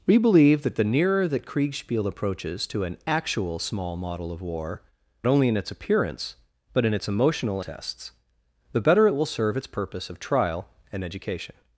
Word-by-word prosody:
We 195 Hz, -, +8 dB
believe 155 Hz, -11 st, +7 dB
that 130 Hz, -, -2 dB
the 110 Hz, -, +3 dB
nearer 180 Hz, -, +3 dB
that 135 Hz, -6 st, -3 dB
Kriegspiel 140 Hz, -7 st, -2 dB
approaches 95 Hz, -1 st, -4 dB
to 105 Hz, -, -3 dB
an 90 Hz, -1 st, -6 dB
actual 110 Hz, -, -1 dB
small 90 Hz, -4 st, -4 dB
model 85 Hz, -1 st, -6 dB
of 85 Hz, -, -10 dB
war, 80 Hz, -3 st, -6 dB, 0.5 s
only 135 Hz, 0 st, +5 dB
in 110 Hz, -, +2 dB
its 100 Hz, -, -4 dB
appearance -, -, -1 dB, 0.4 s
but 125 Hz, -, +2 dB
in 110 Hz, -1 st, +2 dB
its 105 Hz, -, -3 dB
emotional 110 Hz, -2 st, +1 dB
tests, 95 Hz, -, -9 dB, 0.6 s
the -, -, +1 dB
better 185 Hz, +8 st, +7 dB
it -, -, +4 dB
will 150 Hz, +3 st, +1 dB
serve 115 Hz, -6 st, -1 dB
its 135 Hz, -, -4 dB
purpose -, -, -6 dB
of -, -, -13 dB
trial -, -, -1 dB, 0.2 s
and 95 Hz, -2 st, -5 dB
education. 90 Hz, +2 st, -7 dB
115 Hz, 180 wpm, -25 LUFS, 95-145 Hz, 0.6 s, We